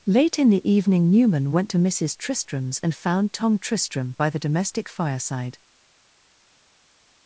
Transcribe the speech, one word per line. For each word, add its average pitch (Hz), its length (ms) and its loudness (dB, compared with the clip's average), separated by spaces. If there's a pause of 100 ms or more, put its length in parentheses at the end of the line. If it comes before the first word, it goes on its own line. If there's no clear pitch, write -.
Late 262 320 2
in 269 100 6
the 196 180 4
evening 180 440 4
Newman 180 400 4
went 180 180 0
to 180 100 0
Missus 175 360 0
Tristram's 131 640 -6
and 165 160 -2
found 190 380 -2
Tom 220 260 0
Tristram 131 580 -6
by 151 140 0
the 156 80 -6
domestic 165 500 -4
fireside. 131 720 -6 (1700)